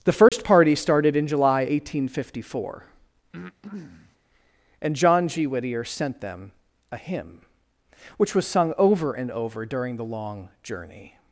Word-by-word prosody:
The 180 - +3
first 230 +3 +6
party 170 -7 +6
started 150 -2 +2
in 150 +1 +1
July, 135 -3 +2
eighteen 145 -2 -3
fifty 125 -5 -9
four, - - -9 2.0
and 155 0 -3
John 175 +3 +4
G. 160 -1 -3
Whittier 125 -3 -5
sent 140 0 -6
them 95 -1 -12 0.4
a - - -9
hymn, - - -10 0.8
which 205 0 +1
was 190 - +1
sung 175 -4 +1
over 190 -8 +2
and 125 -1 -7
over 115 -1 -7
during 125 0 -6
the 115 - -9
long 105 -4 -10
journey. - - -14
145 Hz, 145 wpm, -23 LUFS, 120-165 Hz, 2.0 s, first